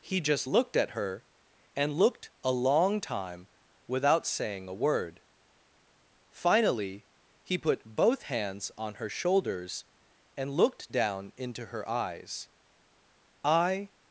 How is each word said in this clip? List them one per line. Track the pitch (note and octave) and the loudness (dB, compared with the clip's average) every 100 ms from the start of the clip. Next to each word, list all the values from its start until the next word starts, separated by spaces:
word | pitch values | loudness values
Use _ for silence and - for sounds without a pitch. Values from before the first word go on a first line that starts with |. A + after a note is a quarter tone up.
He | - F#3 | -2 -2
just | D3 C#3+ | 2 0
looked | C3 F#3+ B3+ C#3 | 2 0 2 0
at | G#2 | 0
her | A2+ G2 G2 _ _ _ _ _ | -2 -4 -4 _ _ _ _ _
and | - D3 | -2 -2
looked | D3+ G#3+ - - _ | 4 2 2 -20 _
a | C3 | -2
long | B2+ B2+ D3 F#3+ G#3 | 0 4 4 4 0
time | - A2+ F#2 F2+ F#2 _ _ _ | -4 -6 -4 -10 -16 _ _ _
without | - B2+ C#3 E3 | -4 0 4 2
saying | - - A#2 G2 F#2 | 0 -4 -4 -6 -8
a | |
word. | F#2+ C#3+ C3 F2 F2 _ _ _ _ _ _ _ _ _ _ _ | -2 0 0 -2 -10 _ _ _ _ _ _ _ _ _ _ _
Finally | - F3 G#3+ G#3+ A#2+ G2 G2 _ _ _ _ | -2 2 4 4 2 -4 -8 _ _ _ _
he | - F#3 | -4 0
put | D#3+ C3+ A2+ | 2 0 -2
both | A2 G#3 C4 | 2 2 2
hands | - B2 G2+ G2 - - | -2 -2 -2 -4 -10 -6
on | A2 | -8
her | G#2 A2 | -6 -8
shoulders | - F3 F#3+ A#2+ F#2 F2+ - - _ _ _ _ - | -2 2 2 2 -4 -6 -10 -14 _ _ _ _ -8
and | C#3 | -4
looked | C#3+ B3 - - | 2 2 2 -4
down | A#2+ G#2+ G2 G2 - | 0 0 -2 -8 -8
into | B2+ A#2+ A2 | -8 -8 -8
her | A2+ - | -8 -4
eyes. | A#2+ G2+ E2+ F2+ - - _ _ _ _ _ _ _ _ _ | -2 -4 -6 -10 -12 -14 _ _ _ _ _ _ _ _ _
"I | D3 E3 F3 F#3+ G3+ _ _ | 2 2 2 -2 -6 _ _